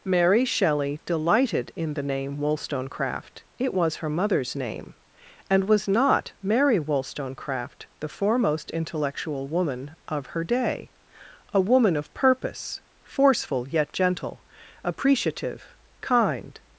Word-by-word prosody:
Mary 185 Hz, +6 st, +4 dB
Shelley 150 Hz, -, +1 dB
delighted 170 Hz, -, +2 dB
in 160 Hz, -2 st, -3 dB
the 145 Hz, -, -3 dB
name 140 Hz, 0 st, -3 dB
Wollstonecraft. 145 Hz, -2 st, -3 dB, 0.2 s
It 260 Hz, +1 st, 0 dB
was 170 Hz, -4 st, +1 dB
her 155 Hz, -, -4 dB
mother's 155 Hz, -6 st, 0 dB
name; 130 Hz, -6 st, -6 dB, 0.5 s
and 195 Hz, +1 st, +3 dB
was 215 Hz, -1 st, +4 dB
not 230 Hz, +8 st, +3 dB
Mary 230 Hz, +3 st, +4 dB
Wollstonecraft 135 Hz, -3 st, -4 dB
the 155 Hz, -, -5 dB
foremost 200 Hz, -6 st, 0 dB
intellectual 150 Hz, -3 st, -3 dB
woman 145 Hz, -3 st, -2 dB
of 145 Hz, -3 st, -4 dB
her 165 Hz, -, -1 dB
day 240 Hz, +8 st, -1 dB, 0.6 s
a 195 Hz, -, +5 dB
woman 220 Hz, -2 st, +5 dB
of 150 Hz, 0 st, -4 dB
purpose, 260 Hz, -1 st, +1 dB, 0.2 s
forceful 235 Hz, -, +2 dB
yet 150 Hz, 0 st, 0 dB
gentle, 180 Hz, -1 st, -1 dB, 0.4 s
appreciative, 275 Hz, -2 st, 0 dB, 0.2 s
kind? 245 Hz, -3 st, +1 dB
165 Hz, 120 wpm, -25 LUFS, 145-210 Hz, 0.6 s, a